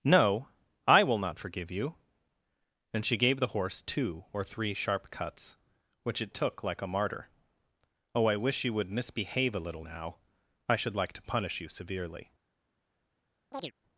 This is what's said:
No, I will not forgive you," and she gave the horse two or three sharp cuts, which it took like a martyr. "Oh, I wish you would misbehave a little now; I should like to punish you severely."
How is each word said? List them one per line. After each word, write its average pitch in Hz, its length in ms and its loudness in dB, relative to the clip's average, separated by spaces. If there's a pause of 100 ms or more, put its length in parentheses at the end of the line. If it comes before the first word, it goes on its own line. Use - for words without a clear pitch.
No, 131 440 6 (400)
I 151 160 10
will 123 160 2
not 90 180 -2
forgive 87 320 -8
you," 107 240 -4 (960)
and 110 140 -4
she 117 120 2
gave 127 220 4
the 131 160 0
horse 98 280 -2
two 87 500 -2
or 101 120 -4
three 107 280 -4
sharp - 380 -2
cuts, - 480 -8 (460)
which 117 180 -2
it 104 100 -6
took - 320 -2
like 90 160 -4
a 95 80 -4
martyr. 98 400 -2 (880)
"Oh, 117 80 4
I 107 140 4
wish 127 260 0
you 123 80 0
would 104 180 0
misbehave 117 640 -2
a 92 60 -2
little 82 240 -8
now; 82 360 -10 (520)
I 117 60 6
should 110 180 -4
like 98 200 -2
to - 80 -12
punish - 380 -4
you 82 80 -10
severely." 90 600 -8 (1700)